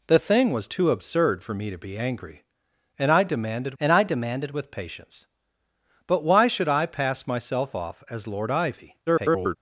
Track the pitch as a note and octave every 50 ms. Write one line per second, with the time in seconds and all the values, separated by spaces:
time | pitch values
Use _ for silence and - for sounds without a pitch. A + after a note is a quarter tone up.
0 | _ - D#3+ D#3+ - - G3+ A#3+ C4 A3+ C#3 A2 G2+ - - - F3+ D#3+ A#2+ F#2+
1 | - - - E3+ E3+ C3+ G2 F2 - - G#2+ G2 G#2+ G#2+ F#2 E2+ - G2 G2 G#2+
2 | A#2+ C3 B2 - - D#2 C2+ - _ _ _ _ _ _ _ _ _ _ _ -
3 | C#3 C#3 D#3+ F3 G3+ F3 D#3 A#2 A2 A2 A2 A#2+ B2+ C3+ C3 - D3+ D3 E3 F#3
4 | G#3+ F#3 D#3+ B2 A#2 A#2 B2 C3+ D3 C#3 C#3 D3 C#3 _ - A2 F#2 E2+ - -
5 | - _ - - - _ _ _ _ _ _ _ _ _ _ _ _ _ _ _
6 | _ - F3 E3+ D3+ D#3 F3+ G3+ A#3 B3 - - F3 D3+ C#3+ D3 D#3+ E3+ - -
7 | C#3 C3 C3 - - - B2 A#2+ - - C3+ B2+ C#3 C3+ - F#2+ F2 F2 - _
8 | - - A#2+ A2+ G#2 A2+ G2+ G2+ G#2+ A2 C3 D#3+ F3 D3+ A#2 - - - _ _
9 | _ E3 E3+ D#3+ - D#3+ E3 F#2+ - - - _